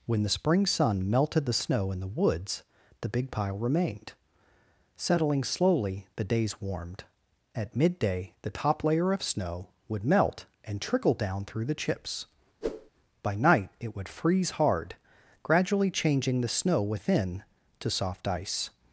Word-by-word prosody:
When 115 -3 +1
the 105 - -1
spring 170 - +3
sun 100 - +2
melted 145 +6 +3
the 120 - 0
snow 95 -3 +1
in 95 - -5
the 95 - -6
woods 95 -1 0 0.4
the - - -4
big 125 +4 -2
pile 100 -2 -3
remained, 120 - -1 0.8
settling 150 -6 +2
slowly 110 - +1
the 110 - -2
days 110 0 -1
warmed. 90 -3 -8 0.5
At 105 -1 -6
midday 110 - +1
the - - -5
top 145 +10 0
layer 165 +5 +3
of 195 - -3
snow 90 -2 -3 0.2
would 110 -2 -5
melt - - +3 0.2
and 100 -1 -7
trickle 255 - +2
down 100 -2 -4
through 110 +2 -5
the 155 - -1
chips; - - -4 1.0
by 100 -1 -2
night 105 -2 +5
it 115 -3 -8
would 95 -4 -8
freeze 170 - +2
hard, 100 - +1 0.5
gradually 185 +4 +4
changing 135 -7 +1
the 120 - -1
snow 175 - +2
within 105 - -1 0.4
to - - -3
soft 95 0 -2
ice. - - -2
110 Hz, 150 wpm, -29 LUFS, 100-155 Hz, 1.0 s, night